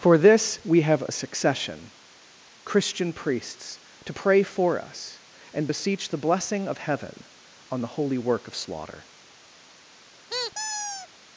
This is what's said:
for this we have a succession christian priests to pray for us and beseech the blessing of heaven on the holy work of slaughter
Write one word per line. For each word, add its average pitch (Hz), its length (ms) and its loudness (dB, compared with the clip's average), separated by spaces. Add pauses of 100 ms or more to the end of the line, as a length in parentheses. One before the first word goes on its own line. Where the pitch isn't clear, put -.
for 170 160 8
this 208 480 6
we 170 160 6
have 147 220 4
a - 80 -6
succession 101 800 -4 (720)
christian 180 480 -2
priests - 680 -6 (260)
to 147 80 -10
pray 196 320 4
for 180 360 0
us - 420 -14 (340)
and 151 120 -2
beseech 190 440 -4
the 165 80 -4
blessing 185 500 -2
of 139 120 -6
heaven - 480 -6 (440)
on 127 100 -4
the 117 60 -4
holy 135 320 -2
work 117 300 0
of - 80 -12
slaughter 78 500 -10 (2250)